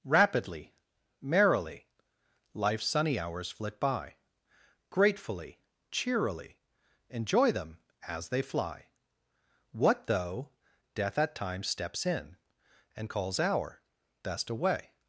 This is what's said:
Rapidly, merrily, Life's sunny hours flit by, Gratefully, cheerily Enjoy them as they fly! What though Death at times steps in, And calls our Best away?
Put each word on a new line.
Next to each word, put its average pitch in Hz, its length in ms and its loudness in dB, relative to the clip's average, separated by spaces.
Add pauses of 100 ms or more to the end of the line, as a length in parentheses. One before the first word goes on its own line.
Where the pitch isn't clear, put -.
Rapidly, 131 680 2 (480)
merrily, 135 640 2 (680)
Life's 107 340 0
sunny 151 320 2
hours 85 320 -4
flit 107 280 -8
by, 110 360 -2 (720)
Gratefully, 185 720 0 (320)
cheerily 139 680 -2 (520)
Enjoy 185 400 2
them 82 260 -6 (300)
as 85 220 -6
they 127 120 0
fly! 104 440 -4 (880)
What 151 340 2
though 95 420 -2 (460)
Death 101 240 0
at 151 160 0
times 95 320 -4
steps - 400 -4
in, 90 300 -6 (580)
And 110 160 -8
calls 98 300 -2
our 151 420 -2 (420)
Best 90 260 -4
away? 139 420 -2 (180)